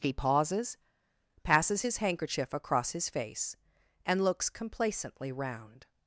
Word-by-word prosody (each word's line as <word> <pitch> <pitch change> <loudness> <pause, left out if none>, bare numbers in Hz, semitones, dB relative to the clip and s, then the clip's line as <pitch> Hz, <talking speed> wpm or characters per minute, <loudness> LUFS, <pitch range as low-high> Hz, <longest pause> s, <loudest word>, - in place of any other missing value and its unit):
He 140 -2 +1
pauses, 155 - +2 0.7
passes 170 +7 +5
his 245 -2 0
handkerchief 160 - -1
across 135 -4 0
his 170 +1 -1
face, - - -4 0.5
and 185 +1 +3
looks 185 -2 +3
complacently 220 - -4
round. 125 -3 -8
155 Hz, 120 wpm, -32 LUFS, 135-200 Hz, 0.7 s, passes